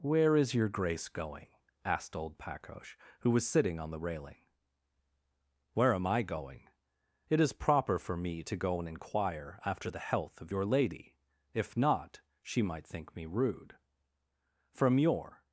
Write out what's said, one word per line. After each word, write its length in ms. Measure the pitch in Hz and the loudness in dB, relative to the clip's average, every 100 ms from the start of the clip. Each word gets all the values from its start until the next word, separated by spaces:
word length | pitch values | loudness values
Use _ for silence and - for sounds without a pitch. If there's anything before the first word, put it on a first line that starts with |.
"Where 340 | 139 160 156 | 2 4 6
is 200 | 151 131 | 6 6
your 140 | 120 110 | 4 2
grace 400 | 104 90 82 - | 2 0 -2 -6
going?" 400 | - 78 73 - _ _ _ | -6 -6 -8 -16 _ _ _
asked 300 | 95 82 - | -2 -2 -2
old 240 | - 80 76 | -6 -6 -8
Pakosh, 580 | - 73 - - - - - - | -10 -10 -12 -16 -16 -20 -20 -2
who 100 | 123 | 2
was 180 | 117 - | 2 4
sitting 320 | 165 104 82 | 2 2 -2
on 120 | 80 | -6
the 80 | 80 | -4
railing. 480 | 85 80 71 - _ _ _ _ _ _ _ _ _ _ _ _ _ | -4 -6 -10 -18 _ _ _ _ _ _ _ _ _ _ _ _ _
"Where 180 | - 127 | 2 4
am 140 | 95 92 | 4 2
I 160 | 113 | 0
going? 480 | 90 80 67 67 - _ _ _ _ _ _ | 0 -6 -6 -14 -20 _ _ _ _ _ _
It 100 | 156 | 2
is 140 | 151 | 2
proper 460 | - - 147 127 90 | 0 2 4 4 -2
for 180 | - 87 | -2 -4
me 240 | 87 82 | -2 -4
to 100 | - | -6
go 240 | 90 92 90 | -4 -2 -2
and 80 | 82 | -4
inquire 720 | 82 - 107 98 78 71 95 | -10 -4 -2 -2 -4 -10 -8
after 280 | 101 95 - | -6 -4 -6
the 100 | 87 | -8
health 400 | - 110 78 - | -2 -2 -4 -12
of 120 | 82 | -6
your 140 | 98 | -2
lady; 520 | 101 135 113 - - _ _ _ _ | 0 2 0 -4 -16 _ _ _ _
if 240 | 113 107 120 | -6 -4 0
not, 440 | 143 110 - - _ _ | 2 2 -2 -20 _ _
she 200 | - - | -4 -2
might 240 | 101 80 - | 0 -4 -10
think 300 | 85 78 - | -12 -12 -12
me 80 | |
rude." 520 | 80 98 127 85 - - _ _ _ _ _ _ _ _ _ | -6 -2 -2 -2 -14 -20 _ _ _ _ _ _ _ _ _
"From 280 | - 131 127 | 0 4 6
your 440 | 160 98 76 - _ | 4 0 -6 -18 _